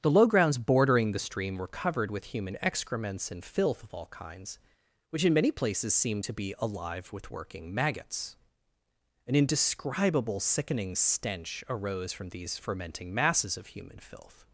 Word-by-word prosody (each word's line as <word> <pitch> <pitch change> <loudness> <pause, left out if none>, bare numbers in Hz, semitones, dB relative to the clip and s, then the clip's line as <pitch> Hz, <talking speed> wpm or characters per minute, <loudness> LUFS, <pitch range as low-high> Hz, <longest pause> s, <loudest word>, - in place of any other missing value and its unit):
The 155 - +4
low 210 +8 +9
grounds 180 - +5
bordering 125 -2 +4
the 100 - -3
stream 95 -1 -5
were 95 - -6
covered 120 - -2
with 100 -1 -8
human 100 -5 -5
excrements 110 - -2
and 85 - -12
filth - - -1
of - - -20
all - - -10
kinds, 95 +5 -12 0.5
which 160 +2 -1
in 180 -3 +6
many 155 0 +4
places 110 - -1
seemed 105 -5 +2
to 120 - -5
be 100 -2 -6
alive 90 -5 -6
with - - -13
working - - -12
maggots. - - -3 0.9
An 125 - -2
indescribable 145 - +2
sickening 100 -4 0
stench 85 -3 +1
arose 100 -6 -4
from 95 -3 -11
these 90 0 -7
fermenting 90 -2 -8
masses 125 - +3
of - - -14
human - - -15
filth. - - -20
105 Hz, 160 wpm, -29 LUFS, 95-140 Hz, 0.9 s, low